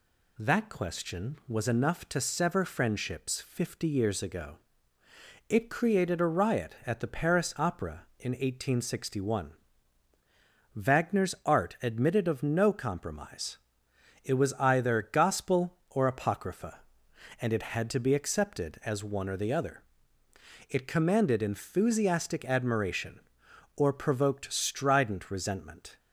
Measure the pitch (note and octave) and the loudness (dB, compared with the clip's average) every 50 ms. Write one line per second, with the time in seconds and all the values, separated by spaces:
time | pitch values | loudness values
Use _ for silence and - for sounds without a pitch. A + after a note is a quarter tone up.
0 | _ _ _ _ _ _ _ - A2 A2+ D#3+ G#3+ G#3+ - - - G#2 E2+ - - | _ _ _ _ _ _ _ -6 0 2 2 2 0 -4 -6 -6 -4 -4 -4 -8
1 | - - - E2+ F#2 B2+ D3+ - _ - A2+ A2 G#2 B2 A#2 A#2 C3 D#3 F3 - | -8 -8 -6 -6 -6 -6 -8 -10 _ -4 -4 0 0 2 2 4 2 2 0 -2
2 | - _ - C#3+ - - - - F3 F3 E3+ F#3+ F3+ - - - C3 A2+ G#2+ G2 | -8 _ -4 -4 -4 -2 -2 0 0 2 2 0 -2 -2 -2 -2 0 0 0 -2
3 | - - E2 - _ - - - - - - - F3 - - _ - D#3+ D3 C3+ | -4 -6 -8 -10 _ -8 -8 -8 -8 -12 -6 -6 -4 -4 -4 _ -4 0 2 2
4 | A#2 G#2 G2 - G#2 F2+ - F2 D#2 D2 E2 - _ _ _ _ _ _ _ _ | 2 2 2 -2 -6 -6 -6 -8 -10 -10 -14 -18 _ _ _ _ _ _ _ _
5 | _ _ - - - - - - _ _ G#3 A3+ A3+ - - - A#3+ A#3 A3 F#3 | _ _ -20 -20 -20 -20 -20 -20 _ _ 0 0 0 0 -4 0 2 4 4 4
6 | F3+ E3+ F3 E3 F3 E3+ D#3+ F3 G3+ A3+ G3 G#2+ D#2+ D2+ - - - B2 A#2 - | 4 2 2 2 2 2 2 2 2 2 2 0 -2 -6 -14 -10 -6 -6 -4 -4
7 | - G2 - - E3 E3 F3 F3+ E3 - - - D3+ F3 - - - E2 D#2 F2 | -4 -6 -4 -2 2 4 4 4 2 0 -2 0 -2 -2 0 -2 -8 -8 -8 -10
8 | - _ _ _ - B2 B2+ - C3+ C3 B2+ C3 - - B2+ B2 B2 - - A2+ | -18 _ _ _ -6 -6 -4 -2 -2 -2 -2 -4 -2 0 0 0 0 -2 -6 -6
9 | - - - G#2 F#2+ G#2 A2+ G2+ E2 C#2+ D2+ _ _ _ _ _ _ _ _ _ | -6 -6 -6 -4 -2 0 -2 -2 -2 -6 -14 _ _ _ _ _ _ _ _ _
10 | _ _ _ _ _ _ _ _ _ _ _ _ _ _ _ A2 G2 C3 C#3 D#3 | _ _ _ _ _ _ _ _ _ _ _ _ _ _ _ -4 2 4 4 4
11 | E3 E3 G#3 G3 F#3+ F3+ - - _ - D3+ B2 F2 - - - - A#2+ A2 A2+ | 4 2 0 0 0 0 -2 -4 _ 2 2 2 2 -2 -8 -4 -4 -4 0 2
12 | B2+ E3 E3+ G#3+ F3+ F3 D#3 C3 - D3 D3+ F3 G3+ G#3+ F#3+ - - A2+ F#2 F2 | 2 4 4 2 2 0 -2 0 -2 0 2 4 4 4 2 0 -4 -6 -6 -6
13 | - E2+ D2+ D2 C#2 - - - - - - _ _ _ _ _ _ _ _ _ | -8 -10 -10 -10 -14 -16 -12 -10 -10 -10 -10 _ _ _ _ _ _ _ _ _
14 | _ - _ _ _ - C3+ C3 C#3 C3 C3+ - C#3 C3 C3 C3 A#2 B2 A#2 A2 | _ -20 _ _ _ -2 2 4 2 2 2 2 4 4 4 4 4 2 2 2
15 | G2 - - D3+ E3 F#3+ F#3 - - - F#3 F3+ F3+ F3 - _ _ _ - C3+ | 0 0 2 4 4 4 2 -4 0 2 2 2 2 -2 -6 _ _ _ 0 2
16 | C3 C3 B2+ - - A#2+ G2+ - - F#2 F2 - - E2 - - - _ _ _ | 2 2 2 0 -2 -2 -2 0 -4 -10 -8 -8 -12 -14 -14 -16 -20 _ _ _
17 | _ _ _ - - - - - - A2+ A2+ G#2+ - - - A#2 A2+ A#2 - B2+ | _ _ _ -20 -20 -20 -10 -6 -2 0 0 -2 -2 -2 -4 -4 -2 -2 -2 0
18 | A#2+ C3 C#3 C#3+ - - - - G3+ G3 - - F2 D#2+ - - - A2+ G#2+ G2 | 2 2 2 2 0 -2 0 0 0 -2 -2 -8 -8 -8 -10 -10 -6 -6 -4 -4
19 | G#2+ G#2 G2+ G2 F#2+ G2 F#2+ F#2 G#2 G#2+ C3 C#3 A#2+ G2+ - - _ _ _ _ | -4 -4 -4 -4 -2 -2 -4 -2 -2 0 0 -2 -2 -4 -10 -14 _ _ _ _
20 | _ _ _ _ _ _ _ - - - - - - _ - A2+ - - - E3 | _ _ _ _ _ _ _ -20 -20 -20 -20 -20 -12 _ -4 -4 -4 0 0 2
21 | D#3+ E3+ G3 A3+ G#3+ D3 A#2 G2+ G#2+ G2+ G2+ - - - - F3 G#3 A#3+ A3+ A3 | 2 4 4 4 4 4 2 2 2 -2 -4 -6 -10 -4 0 2 2 2 2 2
22 | G#3+ F#3+ F3 E3+ - - - D#3 - B2 C3 B2+ B2+ B2 A#2 A2 G#2 F2+ E2+ - | 2 2 2 0 -2 -4 -6 -6 -2 -2 -2 0 2 0 0 2 0 0 -2 -4
23 | - D#2+ - - _ _ _ _ _ - - - - _ _ - C#3+ C#3 C3+ C#3 | -6 -8 -14 -20 _ _ _ _ _ -20 -20 -20 -20 _ _ 2 2 2 2 0
24 | - D#3 C#3 B2+ C#3+ C#3 C3+ C3+ - - - - - - - - C3+ C#3 C3+ C#3 | 0 0 2 4 2 2 2 0 -8 -6 -4 -4 -4 -4 -4 -2 2 4 4 4
25 | C3+ G#2+ G2+ F2+ - - G2 F#2+ - G#2+ G2 F#2+ - - D#2+ - - - - _ | 4 2 -2 -6 -4 -6 -6 -4 -2 -4 -4 -4 -8 -12 -18 -18 -20 -20 -20 _
26 | _ _ | _ _